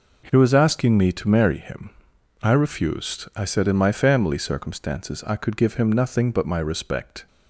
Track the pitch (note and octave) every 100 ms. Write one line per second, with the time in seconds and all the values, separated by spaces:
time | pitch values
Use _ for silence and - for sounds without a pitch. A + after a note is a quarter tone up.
0 | _ _ - C3 B2+ C3+ D#3 - B2 A2
1 | F#2 - G#2 A2 G#2 C#2 - - D#2+ -
2 | _ _ _ _ G#2+ C3+ D3 - D#2 -
3 | - - - - F#2+ - G2 G2 G2 G#2+
4 | C3 C3+ F2+ D2 - C#2 - - - D2+
5 | - D2+ - G#2+ - G#2 A2+ - A2 A2
6 | B2+ - A#2+ A2+ - F2 D#2 D#2+ - C2
7 | - - - _